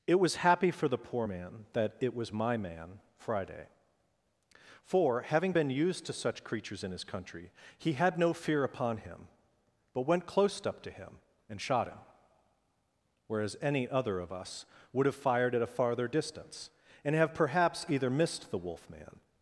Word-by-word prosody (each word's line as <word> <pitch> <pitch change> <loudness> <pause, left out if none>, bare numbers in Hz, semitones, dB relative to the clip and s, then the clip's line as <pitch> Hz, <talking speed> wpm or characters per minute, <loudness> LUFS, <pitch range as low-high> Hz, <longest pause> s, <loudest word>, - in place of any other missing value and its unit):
It 175 +2 +7
was 175 -4 +4
happy 175 +1 +6
for 155 - 0
the 125 -4 0
poor 120 -2 -3
man 95 +3 -10
that 110 -2 0
it 125 -3 0
was 115 -3 -5
my 110 +3 0
man 90 -1 -9 0.2
Friday; - - -5 1.1
for, 175 -10 +3
having 160 +8 +2
been 160 -6 +3
used 165 +4 0
to - - -5
such 120 +2 -3
creatures 105 -2 -7
in 95 - -5
his 90 - -7
country, 90 -3 -11 0.3
he 165 - -1
had 180 +1 +3
no 170 0 +5
fear 155 -4 0
upon 120 -3 -2
him, - - -16 0.7
but 125 0 -2
went 175 +1 +2
close 200 +2 +2
up - - -5
to - - -10
him - - -16 0.3
and - - -11
shot - - +1
him; - - -14 1.3
whereas, 105 -2 -3
any 145 -5 0
other 115 -9 0
of 90 +2 -9
us 95 +1 -9 0.3
would 135 +2 +4
have 135 - +1
fired 125 -2 +2
at 120 - +3
a - - -6
farther 120 -1 +1
distance, 155 +2 -4 0.3
and 145 +2 +1
have 160 0 +4
perhaps 170 +1 +3
either 135 -3 +2
missed 165 +2 0
the - - -2
wolf 85 -1 -10
man. - - -18
130 Hz, 180 wpm, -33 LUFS, 110-165 Hz, 1.3 s, It